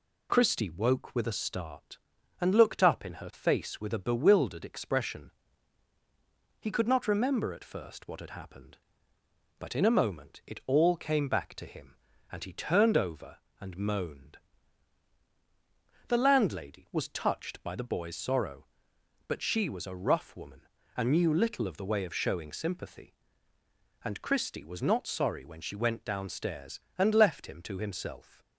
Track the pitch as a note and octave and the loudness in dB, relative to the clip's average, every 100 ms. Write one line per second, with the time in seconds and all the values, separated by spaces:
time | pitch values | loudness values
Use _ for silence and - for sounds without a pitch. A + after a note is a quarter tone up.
0 | _ _ _ - A3+ - F#2 E2 A#2 C3 | _ _ _ 4 4 0 -4 0 2 2
1 | - A#2+ A2+ - - F#2+ E2 D2 _ - | 0 -2 -2 -4 -6 -6 -8 -12 _ -20
2 | _ _ _ _ F3+ G#3 A3 - F3+ - | _ _ _ _ 2 6 6 6 4 4
3 | F2+ F2 F2+ - - B2 - - G#2 G#2+ | -6 -8 -10 -2 0 0 -2 -8 -4 -2
4 | G#2+ A#2+ D#3+ G3+ A#2+ G#2 - - - C3 | 0 4 6 6 4 -4 -10 -12 -2 -2
5 | - D#2 C#2+ _ _ _ _ _ _ _ | -2 -10 -14 _ _ _ _ _ _ _
6 | _ _ _ _ _ _ A3 G#3+ G#3+ B3+ | _ _ _ _ _ _ -4 0 2 2
7 | - G#3 C4 C4 G#2+ E2 - F2+ C#2+ - | 2 2 2 0 -2 -6 -8 -10 -10 -12
8 | - E2 E2+ F2 D2+ C2+ C2+ - _ _ | -10 -10 -10 -12 -12 -16 -20 -20 _ _
9 | _ _ _ _ _ _ - B2+ G3+ A#3 | _ _ _ _ _ _ -4 2 2 4
10 | A2+ D#2+ D2 - - G#2+ - C#3+ E3+ F3 | 2 -2 -14 -20 -14 -10 0 4 4 2
11 | - D#3 C#3 G2+ - - E2 - C#2 - | -2 -2 2 0 -2 -14 -12 -14 -18 -20
12 | _ _ _ F2+ - - - F3 A3+ E3 | _ _ _ -10 -8 -10 0 4 4 4
13 | F#2 D2+ C2+ - _ _ G2 F2 G2+ G#2 | 2 -4 -14 -18 _ _ -10 -4 -2 0
14 | F2 C#2+ C#2+ - _ _ _ _ _ _ | -4 -8 -18 -20 _ _ _ _ _ _
15 | _ _ _ _ _ _ _ _ _ _ | _ _ _ _ _ _ _ _ _ _
16 | _ A#3+ C4 C#4 F#3+ G2 D2 - - E3 | _ 2 6 6 4 0 -8 -16 -4 -4
17 | - - G#3 G2+ - - F2+ F#2 A#2+ F#2 | -4 -2 0 0 -6 -8 -6 -6 -4 -4
18 | E2+ - - C3 F2 C2 - _ _ _ | -4 -6 0 0 0 -8 -18 _ _ _
19 | _ _ - - - A3 F3+ F#2 F#2+ F#2 | _ _ -6 -4 -2 -2 -2 -4 -8 -4
20 | G2+ E3 - - D2+ C2+ _ _ _ - | 0 0 0 -14 -14 -14 _ _ _ -2
21 | A#2+ D#3 E3+ D#3 A3 - G2+ D#2+ G2 G#2 | 2 4 4 4 2 0 -4 -4 -2 -2
22 | F2+ - A#2+ F#2 D#2 - E3 F3 G2+ - | -2 -2 -2 -2 -4 -6 -4 -4 -10 -14
23 | - _ _ _ _ _ _ _ _ _ | -20 _ _ _ _ _ _ _ _ _
24 | A2+ G#2 - C#4 - - D2+ F2+ C3 G3+ | -8 -6 -2 -2 -2 -10 -10 -4 0 0
25 | - - C3+ D#2+ C#2 E2 - G#2 A#2 A2+ | -2 -2 0 -2 -10 -10 -10 -2 -2 0
26 | - G2+ G2 - G2+ D#2 C2+ - _ - | -4 -4 -4 -6 -6 -6 -12 -16 _ 0
27 | G#3 A3 G3+ - - D2+ - F#2 G#2 - | 2 6 4 4 -14 -12 -8 -4 -4 -4
28 | F2+ C2+ - _ _ | -8 -10 -18 _ _